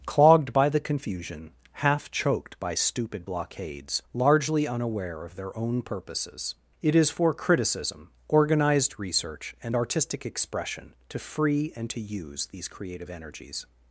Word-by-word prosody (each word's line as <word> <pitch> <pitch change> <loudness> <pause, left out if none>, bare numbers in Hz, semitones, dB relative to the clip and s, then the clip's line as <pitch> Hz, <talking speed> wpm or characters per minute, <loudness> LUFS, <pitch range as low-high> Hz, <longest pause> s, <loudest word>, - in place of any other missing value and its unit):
Clogged 150 -2 +8
by 135 +3 +5
the 150 +1 +2
confusion, 90 - -6 0.2
half 145 0 +1
choked - - -1
by - - -4
stupid 105 -6 -1
blockades, 75 -6 -5
largely 150 +4 +4
unaware 110 - -4
of 85 +1 -14
their 95 0 -9
own 120 +2 -2
purposes, - - -5 0.3
it 155 +1 +2
is 160 -2 +7
for 165 -3 +2
criticism, - - +1 0.2
organized 150 -4 +4
research, 95 -4 -2
and 115 +1 -2
artistic 120 0 0
expression - - -4
to - - -6
free 150 0 0
and 115 0 -7
to 115 - -4
use 95 -10 -6
these - - -9
creative 90 -2 -11
energies. 80 -4 -10
120 Hz, 140 wpm, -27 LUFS, 90-145 Hz, 0.3 s, Clogged